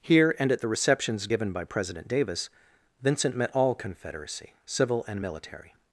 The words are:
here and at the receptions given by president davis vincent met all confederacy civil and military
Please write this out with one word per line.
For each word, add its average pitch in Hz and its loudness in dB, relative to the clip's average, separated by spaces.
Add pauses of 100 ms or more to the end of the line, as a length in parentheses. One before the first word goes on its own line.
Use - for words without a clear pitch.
here 160 6
and 135 2
at 120 2
the 120 -2
receptions 110 0
given 107 0
by 87 -4
president 90 -4
davis 110 -2 (540)
vincent 139 2
met 120 0
all 131 4
confederacy - -10 (100)
civil 120 0
and 101 -6
military 78 -10 (180)